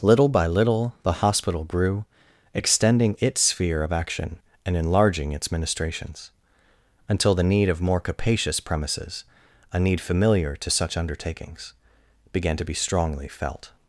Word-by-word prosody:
Little 115 Hz, +8 st, +7 dB
by 90 Hz, -10 st, +3 dB
little 115 Hz, +6 st, +1 dB
the 95 Hz, -, +2 dB
hospital 95 Hz, -3 st, 0 dB
grew, 95 Hz, +5 st, -1 dB, 0.5 s
extending 110 Hz, -1 st, +4 dB
its 130 Hz, +2 st, +1 dB
sphere 85 Hz, -4 st, +3 dB
of 75 Hz, -, -4 dB
action 85 Hz, 0 st, -4 dB, 0.3 s
and 90 Hz, -, -2 dB
enlarging 85 Hz, -2 st, +2 dB
its 75 Hz, -, -5 dB
ministrations, 80 Hz, -1 st, -5 dB, 0.8 s
until 100 Hz, -1 st, +4 dB
the 90 Hz, -1 st, +1 dB
need 100 Hz, +2 st, +3 dB
of 90 Hz, -1 st, -1 dB
more 90 Hz, 0 st, +1 dB
capacious 100 Hz, -5 st, -1 dB
premises 75 Hz, -4 st, -5 dB, 0.5 s
a -, -, -1 dB
need 90 Hz, -1 st, +1 dB
familiar 90 Hz, -5 st, +1 dB
to -, -, -8 dB
such -, -, +1 dB
undertakings 80 Hz, 0 st, -8 dB, 0.6 s
began 85 Hz, -4 st, -1 dB
to -, -, -5 dB
be -, -, -7 dB
strongly 80 Hz, -6 st, -1 dB
felt. -, -, -9 dB
90 Hz, 145 wpm, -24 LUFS, 80-105 Hz, 0.8 s, Little